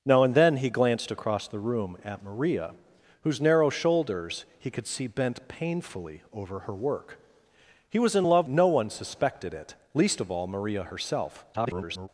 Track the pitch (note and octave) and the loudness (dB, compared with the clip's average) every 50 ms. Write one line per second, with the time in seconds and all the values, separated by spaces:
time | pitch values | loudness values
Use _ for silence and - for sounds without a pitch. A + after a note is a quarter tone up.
0 | _ C#3 C3 C3 C3 C3 A#2+ C#3+ E3 E3+ D3+ C3 C3+ B2+ A2 A#2+ B2+ B2 A#2 A2+ | _ 6 6 6 6 6 6 6 6 6 4 2 -2 -2 2 2 2 2 2 0
1 | - - A2 - - A2+ G#2+ G2+ - - - G#2 G2+ A#2 A#2+ A#2 G2+ F#2 F2+ - | -2 -6 -8 -4 -2 -2 -2 -2 -4 -8 -10 -6 -4 -4 -2 -2 -4 -6 -8 -12
2 | - G#2 G2+ F#2+ G2+ G2 G2+ A#2 C#3+ F3+ D3 F#2 D#2+ F2 G#2 - _ _ _ _ | -10 -12 -12 -10 -12 -12 -6 -2 -2 0 0 -2 -4 -6 -10 -16 _ _ _ _
3 | _ _ _ _ _ D#3 C#3+ - C#3+ D#3 D#3+ D#3+ D#3 C#3+ - - - E3+ E3+ E3+ | _ _ _ _ _ -4 -2 2 4 4 6 6 4 2 0 0 2 2 2 2
4 | D#3 C3 G2 F2+ E2+ E2+ - - - _ _ _ - C3+ - - A#2 - - - | 2 0 -4 -6 -6 -8 -10 -12 -14 _ _ _ -10 -8 -8 -6 -8 -8 -8 -6
5 | - A#2 - - C3 B2 A#2+ - - - - - E3 E3+ E3+ F3 - - - G2 | -8 -6 -2 -2 -2 -2 -2 -6 -12 -18 -10 -6 -6 -4 -4 -4 -6 -8 -12 -10
6 | F2 D#2 D#2 - - _ - G#2+ G2 F2+ G2 F#2+ - - G2+ F#2+ A#2 D3 B2+ - | -10 -10 -14 -16 -20 _ -12 -10 -10 -8 -8 -10 -8 -8 -8 -4 -4 -4 -4 -4
7 | - - - - _ _ _ _ _ _ _ _ _ _ _ _ _ _ - A3 | -8 -14 -20 -20 _ _ _ _ _ _ _ _ _ _ _ _ _ _ 0 2
8 | A#3+ A3 - G3+ F#3 E3+ E3+ F3 E3+ B2+ C3 E3 F3+ F#3 D#3+ B2+ G#2+ G#2 - - | 2 4 4 4 4 6 6 6 4 4 4 4 4 6 4 2 0 0 -6 -10
9 | - - - - C#3+ C3 - - - F2 D#2+ D#2 D2+ - - _ _ _ _ C#3 | -12 -12 -4 -2 -2 -2 -2 -4 -10 -10 -10 -10 -14 -16 -20 _ _ _ _ 2
10 | G3 G3+ - - A2+ F2+ F#2 F2 F2+ F#2 G2 G2+ G2+ G#2+ G#2 G2 F2+ - F2+ F2 | 2 2 2 -2 -4 -4 -4 -4 -4 -4 -4 -4 -4 -4 -4 -4 -6 -8 -10 -10
11 | - - D3+ C3 F2 C#2 - - - _ _ A2 A2+ - - F#2 F2+ E2+ E2+ F#2 | -6 -4 -4 -4 -4 -6 -10 -18 -20 _ _ -4 -4 -4 -4 -6 -8 -8 -10 -10
12 | F#2 G2 | -10 -12